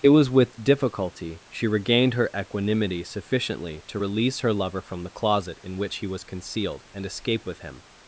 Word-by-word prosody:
It 140 - +10
was 145 -2 +8
with 125 -3 +4
difficulty 105 -11 0
she 115 - -2
regained 120 +4 +4
her 120 - +2
equanimity 100 -2 -1
sufficiently 90 -9 -3
to 105 - -6
release 110 +6 0
her 115 -3 +3
lover 95 -1 -2
from 90 -1 -10
the 90 - -9
closet 100 -6 0
in 95 +1 -10
which 100 0 -3
he 100 - -6
was 95 0 -6
concealed 95 +3 -6
and 100 0 -8
escape 115 +4 -2
with - - -8
him. - - -14
105 Hz, 185 wpm, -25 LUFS, 95-120 Hz, -, It